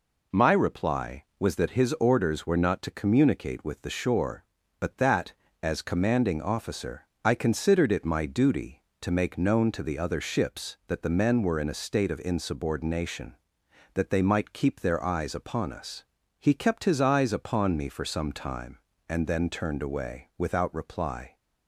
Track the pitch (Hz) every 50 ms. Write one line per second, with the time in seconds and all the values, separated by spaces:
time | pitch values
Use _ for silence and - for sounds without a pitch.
0 | _ _ _ _ _ _ - 95 120 143 196 196 120 82 - - - 82 73 67
1 | 62 60 65 69 _ _ _ _ - 98 78 - 87 78 - 120 127 117 151 -
2 | - 120 127 123 92 80 78 78 - 82 85 87 87 90 95 - - - _ -
3 | - 101 110 131 156 135 92 - - 71 64 - - 78 71 _ - 67 - -
4 | - 123 123 98 73 64 57 - _ _ _ _ _ _ _ _ 92 82 _ -
5 | 127 131 117 92 - - _ _ _ _ _ _ - 80 80 - - - - 87
6 | 92 107 120 123 123 104 82 76 73 87 110 113 - - 82 - - 64 62 -
7 | _ _ _ _ - 107 120 - - 117 110 - - 202 196 185 156 110 101 85
8 | - 82 80 78 78 71 69 - 131 139 101 71 57 58 - _ _ _ _ _
9 | - - 87 90 90 87 - - 87 98 110 113 113 113 - - 78 78 71 71
10 | 85 87 87 76 - - - - 117 - _ - - - - _ _ - 90 -
11 | - 85 85 90 107 117 123 120 101 90 82 78 73 73 71 - - - - 107
12 | 101 87 80 - - 90 90 80 - - 78 64 82 80 78 73 82 80 82 85
13 | 87 - - - 64 - - _ _ _ _ _ _ _ _ - - _ _ 92
14 | 95 _ - 95 92 98 104 107 - - - - - 139 - - - 92 85 -
15 | - 90 90 80 78 71 - - _ - - 120 101 73 58 - - - - -
16 | _ _ _ _ _ _ _ _ - 147 143 _ - 226 220 _ - 202 160 127
17 | 135 131 139 139 135 117 104 92 _ - - 110 101 95 87 76 71 67 - -
18 | 71 - - 85 78 76 71 - - 69 65 62 60 60 62 _ _ _ _ _
19 | _ - 82 82 82 76 85 82 85 85 - - 90 80 73 69 71 69 69 71
20 | 65 60 62 62 - _ _ - 87 82 - 90 90 82 - 78 - - - -
21 | 85 73 62 60 64 - _ _ _ _ _ _ _